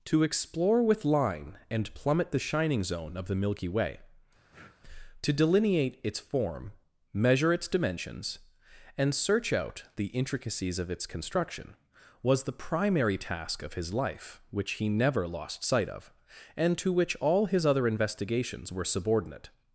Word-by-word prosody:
To 155 -1 +4
explore 175 +7 +3
with 215 -2 +3
line 130 - +1
and 110 -2 -3
plummet 150 +5 0
the 135 - +1
shining 150 -6 +1
zone 85 -1 -5
of 95 -1 -7
the 100 - -1
Milky 100 -1 -1
Way, 85 - -1 1.2
to 150 - +2
delineate 160 - +4
its 105 -1 -3
form, 60 - -4 0.4
measure 130 +10 +5
its 170 0 0
dimensions, 95 - -2 0.6
and 140 +1 +2
search 205 - +2
out - - -2
the 105 - -2
intricacies 120 -7 -3
of 90 0 -4
its 90 - -4
construction, - - -4 0.5
was 130 +2 +3
the 135 - -4
primary 160 - +1
task - - -5
of - - -10
his 90 0 -6
life, 130 +5 -4
which 100 -1 -2
he 110 - -2
never 110 -3 +2
lost 85 0 -8
sight - - +2
of, - - -13 0.4
and 170 +2 +2
to 185 - +1
which 180 -1 +2
all 190 +8 +3
his 180 -4 +2
other 135 -4 +4
investigations 110 +1 -2
were 90 -1 -4
subordinate. 110 +3 -1
130 Hz, 150 wpm, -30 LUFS, 100-160 Hz, 1.2 s, measure